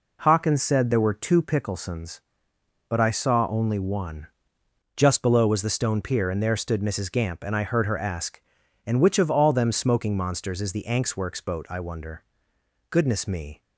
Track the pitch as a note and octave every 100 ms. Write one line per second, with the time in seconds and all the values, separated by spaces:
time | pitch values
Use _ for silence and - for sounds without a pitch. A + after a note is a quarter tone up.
0 | _ _ D#3 D#3+ E3 C#3+ - C3+ B2 A#2
1 | G#2+ G#2+ - F3 D#3+ D3+ - F2+ - E2
2 | E2 - _ _ _ _ _ _ _ A#2
3 | A2+ - C#3 A#2+ A2+ A2 A2+ G#2 F#2+ G2+
4 | F2 D#2 D#2 _ _ _ _ _ _ -
5 | C#3 - B2 A#2+ A2 G#2+ G#2 - A#2 G#2+
6 | - B2+ F#2 F#2+ A2 A2 - A2 G#2 G2+
7 | F#2+ B2 G#2 E2 G2 G#2+ G#2 A#2+ G#2+ F#2
8 | G2 F2 - - _ _ _ _ - B2
9 | F3+ - E3 C#3 D3+ B2+ A#2 - B2 A#2+
10 | G#2+ G2+ F2+ F2 F#2+ F#2 G#2 G2 - B2
11 | B2+ - F2+ - - E2 D2+ F2+ E2+ E2+
12 | D#2+ D#2+ _ _ _ _ _ _ _ E3+
13 | C#3+ G#2 - F2+ D2 D2+ _